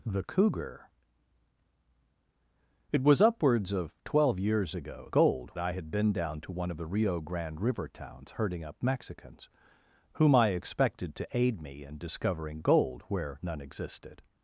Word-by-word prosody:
The 100 -4 -2
Cougar 200 +3 0 2.0
It 145 -3 +2
was 145 +5 +7
upwards 140 - +4
of 90 -5 -3
twelve 145 -10 +3
years 100 -3 0
ago - - -9
gold 65 -1 +3
I 90 +1 -1
had 85 -4 -8
been 105 +1 +2
down 80 -6 -3
to 95 - -11
one 90 0 -4
of 85 - -7
the 85 0 -7
Rio 95 -2 0
Grande 80 0 -6
River 120 +2 -1
towns 65 +4 -15
herding 90 -7 -3
up 75 - -11
Mexicans, 130 +1 -5 0.7
whom 150 -3 +6
I 115 -3 +7
expected 90 -3 -1
to - - -6
aid 120 -6 +1
me 70 -1 -12
in 75 +2 -12
discovering 80 0 -4
gold 65 -1 +3
where 70 -1 -4
none 85 -4 -5
existed. 70 - -10
90 Hz, 155 wpm, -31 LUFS, 80-115 Hz, 2.0 s, was